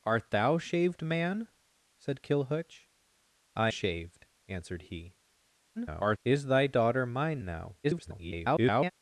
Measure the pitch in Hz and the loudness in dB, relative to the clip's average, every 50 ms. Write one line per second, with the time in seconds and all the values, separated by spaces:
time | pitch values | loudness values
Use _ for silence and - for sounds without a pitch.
0 | _ 110 113 113 - _ - 101 107 131 160 170 - - - 170 175 180 170 - | _ 0 0 0 0 _ 2 2 4 4 2 2 0 -2 0 2 2 2 0 -2
1 | 160 160 165 165 170 175 196 214 226 - _ _ _ _ _ _ _ _ _ _ | -4 -2 0 0 0 0 -2 -4 -6 -10 _ _ _ _ _ _ _ _ _ _
2 | - - 139 - - - 143 143 139 127 147 156 165 _ - - _ _ _ _ | -6 -6 -6 -6 -2 0 0 0 0 0 -4 -4 -4 _ -16 -20 _ _ _ _
3 | _ _ _ _ _ _ _ _ _ _ _ 104 110 113 - - - 98 85 82 | _ _ _ _ _ _ _ _ _ _ _ 0 0 0 0 0 -2 -2 -2 -4
4 | 82 85 _ _ - _ _ _ _ - 95 90 85 - 92 87 - - 90 82 | -8 -10 _ _ -20 _ _ _ _ -10 -10 -8 -8 -8 -10 -10 -8 -10 -12 -12
5 | 82 92 _ _ _ _ _ _ _ _ _ _ _ _ _ 220 240 - 76 80 | -12 -14 _ _ _ _ _ _ _ _ _ _ _ _ _ -10 -8 -8 -4 -2
6 | 101 107 107 - _ 123 135 143 139 131 131 135 143 135 - 123 113 117 120 131 | 0 0 0 0 _ 2 2 2 2 2 2 2 2 2 4 4 4 4 2 0
7 | 127 120 120 131 147 160 156 135 98 90 82 80 90 90 98 _ - 143 175 165 | -2 -2 -2 -2 -2 -2 -4 -4 -6 -6 -8 -8 -8 -12 -14 _ -2 -2 -2 -2
8 | - - - 95 85 82 85 85 85 120 143 165 113 123 104 127 143 - _ _ | -4 -12 -14 -10 -8 -8 -6 -2 0 2 2 4 4 4 4 4 2 0 _ _